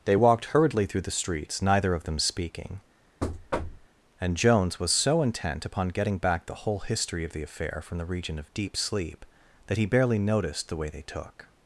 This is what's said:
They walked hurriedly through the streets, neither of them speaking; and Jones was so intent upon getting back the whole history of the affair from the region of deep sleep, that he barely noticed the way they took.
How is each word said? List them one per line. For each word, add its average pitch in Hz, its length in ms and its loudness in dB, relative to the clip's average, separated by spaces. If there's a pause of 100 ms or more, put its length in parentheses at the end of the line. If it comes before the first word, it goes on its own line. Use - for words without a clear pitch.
They 101 100 6
walked 113 320 6
hurriedly 135 400 4
through 95 180 -2
the 98 80 -6
streets, - 500 -4
neither 98 320 4
of 82 120 -2
them 80 140 -2
speaking; - 600 -4 (1400)
and 90 160 0
Jones 104 420 4
was 87 140 0
so 160 300 2
intent 87 420 -2
upon 92 240 -2
getting 101 300 -2
back 87 260 0
the - 220 -10
whole 104 140 -2
history 90 440 -4
of 82 80 -8
the 78 100 -6
affair 80 400 -6
from - 140 -8
the 85 80 -4
region 87 340 -4
of - 140 -12
deep 101 240 -4
sleep, - 480 -4 (440)
that 98 100 0
he 110 80 2
barely 123 320 4
noticed 101 500 0
the 85 80 -6
way 76 140 -4
they 73 120 -14
took. - 460 -12 (160)